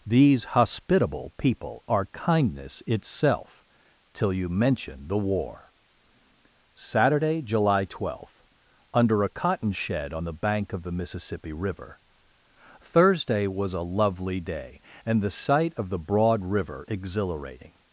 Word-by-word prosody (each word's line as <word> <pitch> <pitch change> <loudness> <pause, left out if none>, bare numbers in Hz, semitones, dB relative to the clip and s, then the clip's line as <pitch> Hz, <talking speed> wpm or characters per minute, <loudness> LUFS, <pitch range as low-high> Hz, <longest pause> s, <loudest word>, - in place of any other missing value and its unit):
These 130 +1 +6
hospitable - - +1
people - - -2
are - - +1
kindness 120 - 0
itself, - - -1 0.5
till 100 -3 0
you 90 -1 -3
mention 95 - 0
the 100 - -1
war. 95 -2 -3 1.0
Saturday, 155 +4 +2
July 105 -4 +2
twelfth. - - -9 0.5
(Under 115 -3 +5
a 100 - +1
cotton 175 - -1
shed 95 - -4
on 80 0 -5
the 85 -1 -6
bank 105 +5 -2
of 95 - -5
the 90 +1 -8
Mississippi 85 -2 -6
River.) 95 +4 -7 0.8
Thursday 170 - +4
was 95 -1 -3
a 85 - -3
lovely 95 -1 -1
day, 85 - -9 0.2
and 115 -1 +2
the 100 - -1
sight 145 - +2
of 110 -5 -5
the 95 -2 -3
broad 105 +4 +2
river 100 +1 -3
exhilarating. 90 - -6
100 Hz, 125 wpm, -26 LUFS, 90-115 Hz, 1.0 s, These